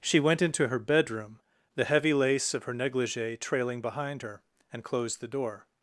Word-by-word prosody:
She 165 - +5
went 155 +3 +4
into 160 -4 +3
her 130 0 -2
bedroom, 110 -4 0 0.3
the - - +1
heavy 150 +2 +4
lace 135 -1 +3
of - - -5
her 125 - -6
negligee 120 -3 -2
trailing 120 +1 -2
behind 140 +3 -5
her, 105 -5 -11 0.3
and 115 -2 -11
closed 115 -3 -3
the 120 - -10
door. 115 -5 -6
125 Hz, 185 wpm, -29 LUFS, 115-145 Hz, 0.3 s, She